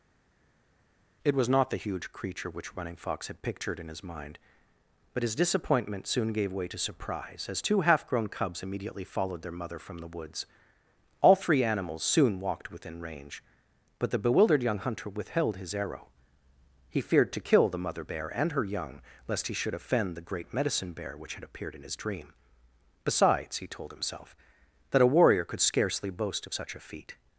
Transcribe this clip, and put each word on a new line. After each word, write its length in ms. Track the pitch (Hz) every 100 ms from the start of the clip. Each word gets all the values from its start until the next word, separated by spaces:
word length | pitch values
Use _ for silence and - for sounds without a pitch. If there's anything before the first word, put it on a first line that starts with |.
| _ _ _ _ _ _ _ _ _ _ _ _
It 120 | 147
was 140 | 139 120
not 200 | 135 131
the 80 | 101
huge 360 | 107 92 -
creature 360 | - 98 87 90
which 260 | 87 -
Running 220 | - 85 87
Fox 300 | 95 78 -
had 160 | 95
pictured 360 | 123 104 - 85
in 100 | 80
his 140 | 78
mind, 360 | 90 78 73 - _ _ _ _ _ _ _
but 100 | 127
his 120 | 117
disappointment 720 | 113 135 - - 135 104 98 -
soon 260 | 127 110
gave 200 | 107 98
way 140 | 95 90
to 100 | 95
surprise 680 | - - - 85 - 87 -
as 120 | 98
two 200 | - 208
half 260 | 165 156 -
grown 200 | 123 107
cubs 360 | - 95 87
immediately 420 | 95 98 98 98
followed 380 | 95 113 95 85
their 80 | 87
mother 260 | 87 85 85
from 220 | - 85
the 80 | 85
woods. 400 | 85 80 - - _ _ _ _ _ _ _
All 140 | 160
three 280 | 185 - 143
animals 400 | 117 104 90 80
soon 380 | - - 127 95
walked 300 | 95 85 -
within 300 | 85 87 82
range, 420 | 82 76 71 - _ _ _ _ _ _
but 100 | 110
the 100 | 110
bewildered 440 | 117 139 208 147
young 160 | 120 104
hunter 320 | 127 110 104
withheld 460 | 101 98 170 139 95
his 180 | 92
arrow. 340 | 101 101 71 - _ _ _ _ _ _ _ _
He 140 | -
feared 300 | - 156 120
to 80 | -
kill 280 | - 208 107
the 80 | 87
mother 260 | 90 82
bear 280 | 80 82 78
and 240 | 110 160
her 100 | 143
young 380 | 101 98 73 69 - - -
lest 200 | 104 -
he 60 |
should 220 | 107 110
offend 400 | 90 - 123 98
the 60 | 85
great 320 | 85 92 82
medicine 400 | 120 143 - 92
bear 240 | 82 76 73
which 180 | 69
had 80 | -
appeared 320 | - - 85
in 80 | 76
his 140 | 69 -
dream. 360 | 107 95 73 _ _ _ _ _ _ _
Besides, 540 | - - 190 80 - -
he 100 | 92
told 240 | - 78
himself 460 | 76 - - - - - _ _ _ _
that 100 | 135
a 60 | 127
warrior 380 | 151 160 98
could 160 | 85 -
scarcely 500 | - - 101 - 101
boast 340 | 90 104 -
of 100 | -
such 220 | - 85
a 60 | -
feat. 340 | - 78 - - _